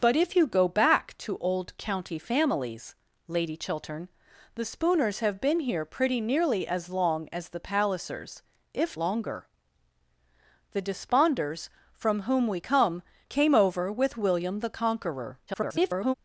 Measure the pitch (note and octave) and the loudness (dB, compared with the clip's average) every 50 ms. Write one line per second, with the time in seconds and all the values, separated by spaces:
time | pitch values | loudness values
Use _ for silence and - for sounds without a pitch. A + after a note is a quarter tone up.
0 | A#3+ A#3 A#3+ D4+ F4+ - - F4+ D#4+ A#3 - F#3 F#3 F3 - G#3 A#3 D4+ D#4 - | 4 4 4 4 2 2 4 2 2 4 4 2 2 4 4 2 4 4 4 2
1 | - - - - - - F#3+ - - F#3 F#3 F#3 F3+ - - - - - G3 F#3 | 0 -8 -16 -12 -8 -8 -6 -4 -2 -2 -2 -2 -4 -8 -12 -10 -6 -4 -4 -4
2 | E3 - E3+ D#3 - - A#3 C#4 D#4+ C#4+ G3 D3 B2+ A#2+ A2+ A2+ - - - _ | -4 -6 -8 -8 -4 -2 0 2 2 2 2 0 -2 -4 -6 -10 -14 -18 -20 _
3 | _ _ _ _ _ - E3 E3+ E3+ D#3+ D#3 E3 - - E3 D#3 - - D3+ D#3 | _ _ _ _ _ -4 -2 -2 -2 -2 -4 -8 -4 -4 -4 -4 -4 -8 -8 -8
4 | F3 - _ _ _ _ - - - _ _ - A#3 - - _ D#4+ E4+ F4+ E4 | -8 -12 _ _ _ _ -20 -20 -20 _ _ -8 -8 -8 -4 _ 2 2 4 4
5 | B3+ G#3 G3 - A#3+ G#3 G3 F#3+ - C#4 D#4+ E4+ C#4+ B3+ G3+ D#3+ D#3 - - - | 2 0 0 0 -2 -2 -2 0 0 0 0 0 0 -2 -2 -2 -4 -6 -2 -2
6 | C4 C4 B3+ A#3+ A3 A3 C4 D#4 F4 D#4 A#3 F#3+ F3 - F3+ F3+ E3 F3 F3+ F#3 | 0 0 0 -2 0 0 0 2 2 2 0 0 0 -2 -4 -4 -4 -4 -2 0
7 | F#3 E3+ D#3+ D#3+ D#3+ - - F3+ E3 - - E3+ - - G3+ G3+ G#3 G3+ F#3+ F3+ | 0 0 0 -2 -4 -6 -8 -8 -8 -8 -10 -10 -8 -2 0 0 0 0 -2 -4
8 | - - C#3 F2+ - - - - _ _ _ _ _ _ - - - E4 - D#3 | -6 -8 -8 -8 -8 -12 -16 -20 _ _ _ _ _ _ -2 -2 -2 2 2 2
9 | E3 F3+ G#3 A#3 G3+ D3 A2 F2+ - _ _ _ _ _ _ _ _ _ _ _ | 2 2 0 0 -2 -4 -6 -6 -10 _ _ _ _ _ _ _ _ _ _ _
10 | _ _ _ _ _ _ _ _ _ _ _ _ _ _ _ G3+ F3+ G3 F#3+ - | _ _ _ _ _ _ _ _ _ _ _ _ _ _ _ -4 -4 -4 -8 -8
11 | - - A#3+ C4 D#4 E4+ C#4 F3 D3+ C#3+ D#3+ E3 - - _ _ _ _ _ _ | -2 2 4 4 4 4 2 0 -2 -4 -4 -8 -12 -16 _ _ _ _ _ _
12 | - A3 G#3 G#3+ F#3 G#3+ C4 C4 B3 A3+ G3 F3 - - C4+ C#4 A#3+ F3 E3 F3 | 0 0 0 0 0 0 2 2 2 0 -2 -4 -2 2 4 4 4 4 2 -4
13 | - _ _ _ _ _ - C#4 D4 D#4 D4 A3+ G3 F#3 F3 F3+ F3+ F#3+ G#3 A3 | -10 _ _ _ _ _ 0 2 4 6 6 6 6 6 2 0 -2 -2 0 0
14 | C4 C4+ - A#3 G#3 G3 F3+ F3 F3 F3+ G3 G#3 G#3+ A3+ - - A#3 A3+ A3+ A3 | -2 -2 0 0 2 2 2 2 0 -2 -4 -4 -4 -6 -4 0 0 0 0 0
15 | - F3+ C#3+ C3 A#2+ A#2 - - _ - G3 - A3 B2 - - F4+ - F3+ F#3 | -4 -4 -4 -4 -6 -8 -10 -14 _ -10 -4 -2 -2 -2 0 0 0 0 0 -2
16 | G3+ B3+ C4 _ | 0 0 0 _